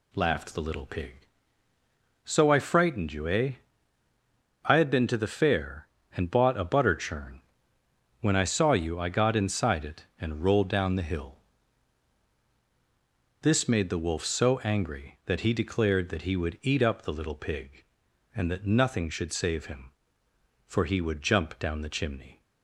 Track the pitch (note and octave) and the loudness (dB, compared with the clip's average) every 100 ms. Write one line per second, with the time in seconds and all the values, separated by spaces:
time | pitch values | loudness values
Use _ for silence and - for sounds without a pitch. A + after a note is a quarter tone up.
0 | _ - E2+ D2+ - - D#2 C#2 C#2 - | _ 0 0 0 -4 -6 -4 -6 -8 -8
1 | - C2 _ _ _ _ _ _ _ _ | -10 -16 _ _ _ _ _ _ _ _
2 | _ _ - - D3+ C#3+ - E3+ F3 A2 | _ _ -2 4 6 6 4 2 2 -2
3 | D#2 D2 D#2 G2+ C3+ B2 _ _ _ _ | -6 -4 -2 0 0 -6 _ _ _ _
4 | _ _ _ _ _ _ - D3 D3+ C3+ | _ _ _ _ _ _ 2 4 4 2
5 | A#2+ A#2 G#2 - D3+ F#2 C#2+ D2 - _ | 2 0 -4 0 2 2 -2 -14 -20 _
6 | _ - F2 B2 B2+ A#2 F2 C#3 A#2+ E2 | _ -4 0 4 2 2 0 2 2 0
7 | - D2+ C#2 C2+ _ _ _ _ _ _ | -4 -8 -10 -18 _ _ _ _ _ _
8 | _ _ G#2+ G2 F#2 - D#3 A#2 E2 E2+ | _ _ 2 2 2 2 4 4 0 -4
9 | F2 F2+ A2 A2+ G2 - B2 E2+ D2 - | -2 2 2 2 0 0 0 0 -4 -14
10 | - _ E2+ D2+ F2+ G2+ F#2+ G2+ F#2+ F#2+ | -20 _ -6 0 4 4 2 0 0 -2
11 | D#2+ D#2+ C2+ - _ _ _ _ _ _ | -2 -6 -8 -18 _ _ _ _ _ _
12 | _ _ _ _ _ _ _ _ _ _ | _ _ _ _ _ _ _ _ _ _
13 | _ _ _ _ D3 - - A2 F#2 F2+ | _ _ _ _ 2 2 2 2 2 -2
14 | E2 D#2+ - - B2 C3 A2+ G#2+ D#2+ C#2 | -2 -2 -4 2 2 2 0 -2 -2 -8
15 | D2 _ - F2+ A2+ A#2+ G#2+ - G#2+ F#2+ | -14 _ -4 0 0 0 -2 0 2 2
16 | F2 E2 F2+ F#2 E2+ F2 C3 C#3 A#2 G#2 | 0 -6 -4 -2 -2 -4 -2 2 2 0
17 | - D#2 D#2 D2 - D2 C2+ - _ _ | -8 -6 -8 -8 -8 -8 -10 -20 _ _
18 | _ _ _ - E2+ F#2 G2+ A2+ C3 - | _ _ _ -4 -4 -2 0 2 2 -2
19 | E2 - E2 - F2+ D#2+ - C#2 C2 _ | -6 -6 -6 -4 -2 -4 -8 -14 -16 _
20 | _ _ _ _ _ _ _ - E2 F#2+ | _ _ _ _ _ _ _ -2 0 0
21 | E2 D2+ - G#2 D#2+ - D#2+ D#2 D2+ - | -2 -4 2 2 2 -6 -6 -4 -6 -6
22 | D#2 C#2 C2 - _ _ | -6 -8 -14 -20 _ _